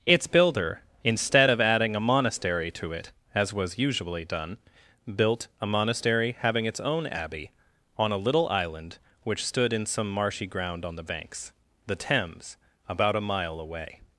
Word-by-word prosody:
Its 175 0 +7
builder, 170 -2 +3 0.2
instead 130 +4 +6
of 120 -2 +3
adding 110 -1 +4
a 105 - -1
monastery 110 -9 +1
to 85 -1 -8
it, 85 - -9 0.2
as 100 -1 +1
was 95 -2 -4
usually 85 -11 -2
done, 85 +5 -7 0.6
built 115 +2 +1
a 110 - -4
monastery 115 +2 +1
having 115 -1 +1
its 110 0 -3
own 155 +2 -2
Abbey 80 -2 -7 0.5
on 110 -1 +2
a 100 - 0
little 160 +12 +2
Island 80 -1 -3 0.3
which - - -3
stood 120 -2 +1
in 110 -1 -2
some 110 -1 -2
marshy 100 0 -2
ground 90 -2 -6
on 85 -1 -9
the 85 - -11
banks - - -8 0.3
the - - -3
Thames, - - -2 0.3
about 105 +1 +1
a - - +1
mile 95 -6 -3
away. 80 0 -11
105 Hz, 165 wpm, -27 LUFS, 85-115 Hz, 0.6 s, Its